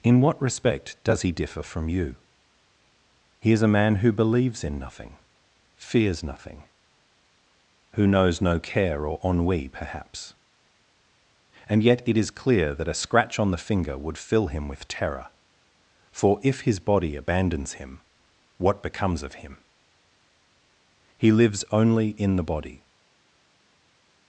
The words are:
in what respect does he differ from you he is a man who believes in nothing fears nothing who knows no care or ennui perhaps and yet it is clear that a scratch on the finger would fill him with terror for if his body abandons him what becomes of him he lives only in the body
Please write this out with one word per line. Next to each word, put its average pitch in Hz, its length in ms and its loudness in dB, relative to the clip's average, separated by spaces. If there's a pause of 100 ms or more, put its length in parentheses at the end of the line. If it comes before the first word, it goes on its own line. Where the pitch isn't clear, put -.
in 123 160 6
what 151 220 2
respect - 640 -2
does 90 180 0
he 92 100 0
differ 78 300 -6
from 80 260 -6
you 82 280 -4 (1200)
he 110 120 2
is 110 100 4
a 107 140 4
man 107 200 4
who 110 160 2
believes 113 520 0
in 73 160 -6
nothing 65 380 -16 (580)
fears 104 480 -2
nothing - 400 -14 (1300)
who 104 160 2
knows 95 340 4
no 87 180 2
care 80 460 -2
or 78 180 -6
ennui 87 440 0
perhaps - 680 -14 (1400)
and 107 140 4
yet 120 240 4
it 113 100 2
is 107 140 0
clear 90 420 2
that 78 140 -6
a 80 80 -4
scratch - 420 0
on 104 140 2
the 90 60 -2
finger 82 380 -4
would 76 220 -8
fill 110 300 0
him 73 200 -6
with 69 200 -14
terror 71 400 -6 (840)
for 101 300 2
if 135 200 0
his 101 180 0
body 87 360 0
abandons 82 580 -2
him 65 280 -18 (560)
what 98 260 0
becomes 87 380 -4
of 69 140 -14
him 69 220 -20 (1600)
he 110 160 4
lives 107 400 4
only 110 400 2
in 101 260 0
the 87 60 0
body 78 420 -8 (1400)